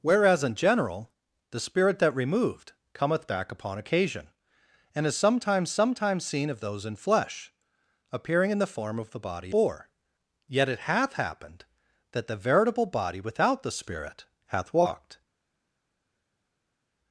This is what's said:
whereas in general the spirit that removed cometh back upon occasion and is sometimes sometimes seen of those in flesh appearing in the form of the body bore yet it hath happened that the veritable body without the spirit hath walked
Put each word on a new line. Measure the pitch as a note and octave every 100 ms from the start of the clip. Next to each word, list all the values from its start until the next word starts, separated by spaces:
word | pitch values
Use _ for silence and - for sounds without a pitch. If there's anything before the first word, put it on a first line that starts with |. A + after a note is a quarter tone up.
whereas | D3+ G3+ G3+ F3
in | C3+
general | G#2+ E3+ A#3+ A2 F2+ A#2 _ _ _ _
the | A#2
spirit | - F#3 F#3+ G3
that | E3
removed | C3 B2+ G#3 F#3+ - - _ _
cometh | - C#3+ D#3 -
back | F#2 F#2+
upon | G2 G2+ G2
occasion | - E3 F#3 - D2+ _ _ _ _ _ _
and | D3+
is | D3+
sometimes | - G3+ A#3+ G#3 G3 E3+
sometimes | - A3+ B3 G#3 F#3
seen | - D3 D3
of | A2+
those | G#2+ G2+
in | G#2+
flesh | G#2 - G#3+ - - - _ _ _ _ _ _
appearing | B2 - E3+ F#3+
in | G3+
the | G3
form | - G#2+ A2+
of | A2
the | A2+
body | G2+ F2 F#2
bore | G#3 F#3 D2+ - _ _ _ _ _ _
yet | C3 C3+
it | A#2+ -
hath | F#3+ C4+
happened | - G2+ D#2 D2+ E2+ - _ _ _ _
that | B2 A2
the | G#2+
veritable | A2+ D#3+ A3+ A#3 A3
body | A#2+ F2+ F#2
without | G#2+ - G3+ C4
the | A#2+
spirit | - - D#2+ C#2+ - - _ _
hath | G2 -
walked | E3 F2+ - _ - _ _ _ _ _ _ _ _ _ _ _ _ _ _ _ _ _ _ _